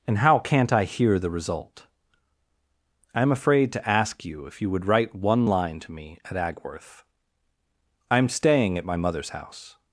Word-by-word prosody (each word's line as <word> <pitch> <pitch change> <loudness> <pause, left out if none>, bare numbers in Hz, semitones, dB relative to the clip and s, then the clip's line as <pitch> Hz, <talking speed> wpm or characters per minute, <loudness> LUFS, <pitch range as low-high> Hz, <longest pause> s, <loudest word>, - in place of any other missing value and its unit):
'And 110 -4 0
how 155 +3 +6
can't 135 -5 +1
I 110 -5 +3
hear 105 -1 +1
the 90 -1 -4
result? 85 -1 -8 1.3
I 115 - 0
am 135 +2 +3
afraid 135 -1 +2
to 120 -3 -6
ask 110 +1 0
you 75 -4 -12
if - - -17
you 105 - -2
would 95 -1 -4
write 110 +3 +2
one 110 +4 +1
line 90 -6 -1
to 80 - -16
me 80 +1 -16
at - - -10
Agworth? 85 -3 -9 1.1
I 120 - +5
am 130 0 +3
staying 125 - +2
at 85 - -5
my 90 -1 -4
mother's 85 0 -4
house. - - -15
105 Hz, 180 wpm, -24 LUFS, 90-125 Hz, 1.3 s, how